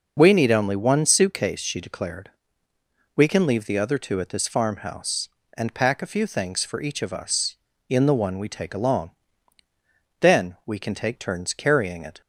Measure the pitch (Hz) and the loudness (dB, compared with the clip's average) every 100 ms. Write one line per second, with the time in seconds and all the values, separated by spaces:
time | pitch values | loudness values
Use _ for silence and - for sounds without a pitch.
0 | _ - 170 202 127 110 101 98 117 143 | _ 6 6 8 4 4 2 0 2 2
1 | 156 - 196 - 101 78 - 92 - - | 4 4 2 2 -4 -4 -8 -8 -10 -8
2 | 92 85 98 _ _ _ _ _ _ _ | -8 -8 -16 _ _ _ _ _ _ _
3 | _ - 151 190 170 117 107 101 110 143 | _ 2 4 4 2 0 -2 -4 -2 -4
4 | - 98 92 101 - 127 110 104 95 - | -2 -4 -4 -6 -4 -2 -2 -4 -10 -10
5 | - - - _ _ - 117 - 127 139 | -8 -8 -8 _ _ -8 -8 0 0 0
6 | 175 202 220 - 92 92 - - 147 - | -6 -4 -4 -4 -4 -6 -6 -6 -8 -6
7 | 101 90 80 - - - _ _ _ 127 | -8 -8 -4 -4 -4 -8 _ _ _ 2
8 | 139 131 98 92 104 - 87 98 123 117 | 4 4 0 -4 -8 -10 -10 -4 -2 -2
9 | 82 _ _ _ _ _ _ _ _ _ | -4 _ _ _ _ _ _ _ _ _
10 | _ _ 170 156 90 90 - 104 - 101 | _ _ 6 6 0 -10 -8 -6 -6 -4
11 | 113 123 - 90 90 - 143 147 95 87 | -6 -6 -6 -6 -6 -2 2 2 0 -8
12 | 78 - | -12 -16